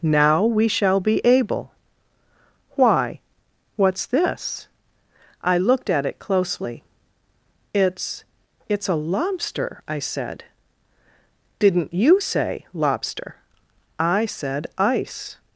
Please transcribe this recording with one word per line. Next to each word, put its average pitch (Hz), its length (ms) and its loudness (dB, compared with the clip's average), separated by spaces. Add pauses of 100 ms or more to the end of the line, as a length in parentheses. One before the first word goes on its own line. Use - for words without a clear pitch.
"Now 151 440 4
we 226 220 2
shall 196 320 2
be 214 260 2
able 220 480 2 (960)
Why, 170 480 2 (560)
what's 190 300 2
this?" - 640 -2 (760)
I 180 140 2
looked 233 320 2
at 147 160 0
it - 140 -4
closely. 185 640 -4 (880)
"It's 190 500 -2 (440)
it's 208 200 -2
a 180 80 0
lobster," 180 920 -4
I 151 120 -6
said. - 460 -8 (1120)
"Didn't 175 340 2
you 277 280 4
say 117 540 -4
lobster?" - 640 -4 (640)
"I 180 260 0
said 143 420 -6 (100)
ice." - 600 -4 (160)